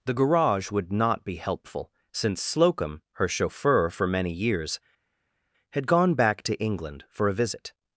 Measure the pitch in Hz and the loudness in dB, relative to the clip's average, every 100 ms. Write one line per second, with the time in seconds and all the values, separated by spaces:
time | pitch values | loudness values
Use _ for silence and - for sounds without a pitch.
0 | - 123 135 165 151 98 95 101 87 104 | -2 2 2 4 4 2 0 -4 -2 0
1 | 113 110 - 85 - 85 - 73 - _ | 0 0 -4 -6 -4 -4 -6 -10 -10 _
2 | _ - 110 92 - 151 175 175 76 76 | _ -4 -2 -2 -4 2 2 2 -6 -6
3 | _ - 92 - 85 - 143 123 85 - | _ -2 -2 0 -4 0 2 2 2 0
4 | 92 92 90 85 113 92 78 - _ _ | 0 0 -2 -2 -2 -2 -4 -10 _ _
5 | _ _ _ _ _ _ _ 143 135 170 | _ _ _ _ _ _ _ -6 2 4
6 | 180 131 113 104 - 110 110 95 78 69 | 4 4 2 0 -4 -2 -2 -2 -6 -12
7 | - - 104 98 117 - - _ _ | -18 0 0 2 -2 -4 -14 _ _